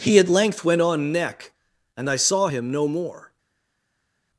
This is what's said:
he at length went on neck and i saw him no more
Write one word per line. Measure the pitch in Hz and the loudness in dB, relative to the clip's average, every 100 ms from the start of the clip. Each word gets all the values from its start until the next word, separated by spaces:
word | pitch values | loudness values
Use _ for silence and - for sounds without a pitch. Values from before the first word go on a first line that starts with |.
he | - 208 | 6 6
at | 180 | 6
length | 180 214 - | 2 2 -2
went | 165 170 | 0 2
on | 170 160 147 | 2 0 -2
neck | 170 147 - - _ _ _ _ - | -4 -4 -8 -20 _ _ _ _ -10
and | 135 | -4
i | 135 | -2
saw | - 190 190 | 0 0 -2
him | 135 120 | -4 -6
no | 143 147 | -4 -2
more | 160 165 - - _ _ _ _ _ _ _ _ _ _ | -4 -8 -12 -20 _ _ _ _ _ _ _ _ _ _